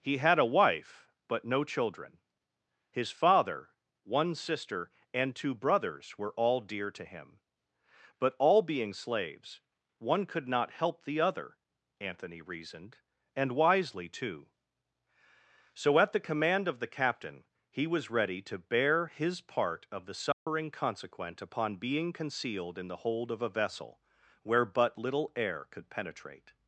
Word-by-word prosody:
He 140 0 +1
had 165 +5 +6
a - - +8
wife, 115 - +3 0.2
but - - -2
no 130 +4 +2
children. 150 - -4 0.7
His - - -3
father, - - +4 0.3
one 160 +5 +1
sister, 160 0 -4 0.2
and 130 0 +1
two 140 +1 -2
brothers 115 - 0
were 105 0 -6
all 120 +2 +3
dear 100 -2 -6
to - - -13
him, - - -17 0.8
but 130 0 +2
all 175 +11 +8
being 125 - -2
slaves - - -5 0.4
"one 200 +3 +1
could 165 -6 -5
not 125 -2 +1
help 170 +1 -2
the 150 +3 -1
other," 185 +3 0 0.4
Anthony 85 -1 -9
reasoned, 80 -1 -13 0.4
and 135 -1 +1
wisely 155 - +3
too. - - -7 1.3
So, 145 - +5
at 205 0 +6
the 210 - 0
command 165 +5 +2
of 155 -8 -2
the - - -4
captain, 70 -3 -2 0.3
he 140 - -1
was 165 -8 -1
ready 100 -5 0
to 100 - -9
bear 140 - +3
his 170 +2 -3
part - - -3
of - - -9
the - - -11
suffering 160 -1 -2
consequent - - -6
upon 110 -3 -3
being 150 - -2
concealed 105 - -5
in 90 - -8
the 90 -1 -10
hold 115 0 -2
of 115 - -7
a 115 -4 -3
vessel, 105 -2 -3 0.4
where 120 +2 +4
but 120 +2 +2
little 130 +6 -2
air - - -2
could - - -15
penetrate. - - -10
130 Hz, 150 wpm, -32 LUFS, 110-160 Hz, 1.3 s, a